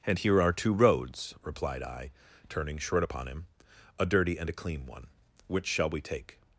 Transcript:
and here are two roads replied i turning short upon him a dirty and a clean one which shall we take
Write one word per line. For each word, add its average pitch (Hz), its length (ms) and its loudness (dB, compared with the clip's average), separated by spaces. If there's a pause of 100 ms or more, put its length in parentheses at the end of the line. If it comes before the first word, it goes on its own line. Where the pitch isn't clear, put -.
and 95 140 0
here 98 260 6
are 87 120 6
two 110 200 0
roads 85 680 4
replied 67 400 -6
i 62 280 -10 (380)
turning 76 300 -6
short 87 240 0
upon 64 260 -4
him 73 200 -10 (520)
a 95 60 2
dirty 87 340 2
and 82 100 -4
a 80 80 -8
clean 76 280 -8
one 58 220 -14 (400)
which 92 200 -2
shall 80 220 0
we 78 120 -4
take - 380 -10 (200)